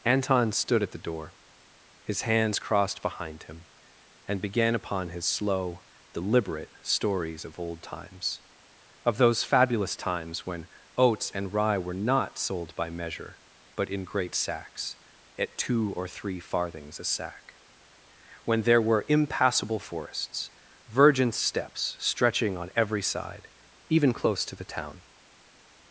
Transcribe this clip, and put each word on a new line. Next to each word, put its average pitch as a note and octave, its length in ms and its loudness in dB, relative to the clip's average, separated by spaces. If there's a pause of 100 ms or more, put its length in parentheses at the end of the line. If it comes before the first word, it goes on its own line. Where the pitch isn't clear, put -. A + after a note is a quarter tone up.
Anton B2 480 4
stood A2 300 2
at G2+ 100 -2
the - 60 -12
door, D#2+ 380 -8 (680)
his - 200 -4
hands A2 340 2
crossed - 440 2
behind D#2+ 420 -6
him, E2 240 -16 (600)
and G2 140 -2
began A2+ 320 2
upon F#2+ 360 -2
his F2 180 -6
slow, F#2+ 560 -2 (300)
deliberate F#2 580 0 (100)
stories E2+ 640 -2
of D#2+ 140 -12
old E2+ 240 -6
times, - 580 -10 (640)
of A2+ 140 2
those A#2+ 240 4
fabulous B2 520 4
times E2+ 500 -4
when E2+ 220 -6 (300)
oats B2 340 4
and G2 220 -4
rye G#2 240 2
were F2+ 160 -4
not A2 460 0
sold F2 360 -4
by E2+ 140 -4
measure, E2+ 500 -8 (360)
but G2 140 -2
in G2 140 -4
great F2+ 300 -4
sacks, - 640 -6 (400)
at - 200 -4
two A2 360 0
or F2+ 140 -4
three F#2 320 -8
farthings D#2+ 600 -4
a - 40 -10
sack; - 540 -8 (840)
when A2+ 200 2
there A#2 180 8
were A2 260 4
impassable C3 680 2
forests, - 720 -8 (380)
virgin B2+ 440 6
steppes - 680 -4
stretching A2 580 2
on F2 180 -8
every G#2+ 280 2
side, F#2 460 -6 (380)
even D3 260 4
close G#2+ 320 0
to - 100 -12
the - 100 -10
town. D2+ 380 -10 (880)